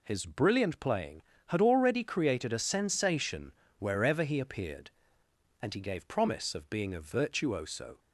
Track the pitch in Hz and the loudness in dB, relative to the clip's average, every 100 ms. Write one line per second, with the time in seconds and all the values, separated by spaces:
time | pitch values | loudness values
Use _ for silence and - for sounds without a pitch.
0 | - 85 87 - 165 247 208 - 135 101 | -2 -4 -4 2 4 6 2 0 0 0
1 | 73 78 _ _ - 170 220 254 254 240 | -2 -10 _ _ -4 4 6 6 4 2
2 | 226 - 151 127 120 113 - 196 202 - | -2 2 2 2 0 -2 0 0 0 0
3 | 196 156 - 78 71 - _ _ 101 98 | 2 2 -2 -6 -10 -16 _ _ -2 2
4 | 123 156 147 147 131 - 85 71 - _ | 2 2 0 -2 -2 -6 -6 -8 -14 _
5 | _ _ _ _ _ _ 110 101 101 92 | _ _ _ _ _ _ -8 -6 -6 -6
6 | - - 220 98 - 85 78 107 98 87 | -4 0 0 0 -6 -8 -6 -4 -4 -6
7 | 76 117 147 - 147 92 78 - - - | -4 -2 -2 0 -2 -2 -6 -10 -12 -16
8 | _ | _